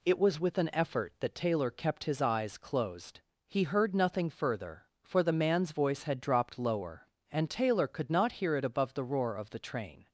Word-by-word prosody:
It 180 0 +5
was 195 -4 +4
with 180 +2 0
an 170 -3 +1
effort 165 +1 0
that - - -3
Taylor 165 -7 +1
kept 155 +6 -3
his 150 -3 -2
eyes 110 -2 +1
closed. 110 -11 -4 0.3
He 195 - +1
heard 205 +2 +2
nothing 185 -2 +2
further, 140 - -4 0.2
for 185 -1 +3
the 170 - +3
man's 160 +2 +2
voice 145 -1 0
had 140 -4 -2
dropped 125 -2 +1
lower 105 -9 -3 0.3
and 155 +1 0
Taylor 245 -4 +3
could 155 -2 -6
not 195 +8 +4
hear 175 -6 0
it 135 - -2
above 135 +1 0
the 140 - -3
roar 125 -4 -1
of 105 0 -8
the - - -8
train. - - -9
155 Hz, 200 wpm, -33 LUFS, 125-180 Hz, 0.3 s, It